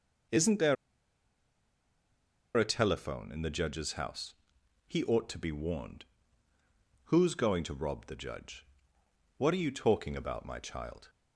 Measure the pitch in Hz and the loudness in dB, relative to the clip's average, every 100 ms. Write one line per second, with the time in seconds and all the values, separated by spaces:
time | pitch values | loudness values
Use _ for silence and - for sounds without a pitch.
0 | _ _ _ 117 190 208 156 135 _ _ | _ _ _ 2 4 4 4 2 _ _
1 | _ _ _ _ _ _ _ _ _ _ | _ _ _ _ _ _ _ _ _ _
2 | _ _ _ _ _ 117 104 - 107 82 | _ _ _ _ _ 0 2 2 2 2
3 | - 64 50 71 80 73 80 78 76 - | -2 -8 -8 -4 -4 -2 -2 -2 -6 -4
4 | 69 - - - _ _ _ _ _ 175 | -6 -6 -12 -14 _ _ _ _ _ -4
5 | - 113 - 85 85 73 80 80 52 50 | 2 2 0 -6 -6 -4 -4 -4 -8 -16
6 | - _ _ _ _ _ _ _ _ _ | -20 _ _ _ _ _ _ _ _ _
7 | - 160 180 139 113 90 80 69 73 65 | 2 4 4 4 2 2 -2 -4 -4 -4
8 | - 65 67 58 - - _ _ _ _ | -8 -10 -8 -10 -12 -18 _ _ _ _
9 | _ _ _ _ 139 185 156 - 120 104 | _ _ _ _ 0 2 -2 2 4 4
10 | - 69 67 58 - 60 - 65 58 - | 2 -6 -4 -6 -6 -10 -10 -8 -10 -12
11 | - _ _ | -20 _ _